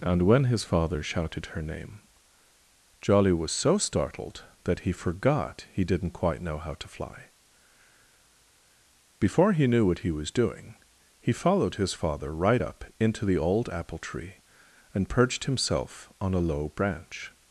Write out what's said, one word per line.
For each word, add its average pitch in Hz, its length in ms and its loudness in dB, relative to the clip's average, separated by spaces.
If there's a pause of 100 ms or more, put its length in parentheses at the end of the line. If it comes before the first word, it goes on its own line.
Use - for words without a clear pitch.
And 90 220 2
when 120 220 6
his 120 180 0
father 82 400 0
shouted - 440 -6
her - 140 -8
name 78 400 -10 (1000)
Jolly 98 320 6
was 80 180 0
so 165 260 2
startled - 640 -4 (200)
that 90 160 0
he 98 120 -2
forgot 95 800 -2
he 98 120 -2
didn't 87 280 0
quite 82 300 -2
know 80 160 -6
how 76 160 -8
to - 140 -12
fly. - 400 -12 (1900)
Before 170 320 4
he 151 160 4
knew 120 180 4
what 87 140 2
he 90 120 -2
was 76 200 -6
doing, 113 460 -2 (420)
he 123 140 -2
followed 170 420 0
his 95 180 -2
father 73 400 -4
right 95 300 2
up - 240 -8 (140)
into 110 260 0
the 92 140 2
old 98 320 0
apple 82 280 -8
tree - 360 -12 (580)
and 95 160 0
perched - 360 2
himself - 760 -4
on 95 140 0
a 87 120 2
low 76 220 -2
branch. - 640 -6 (180)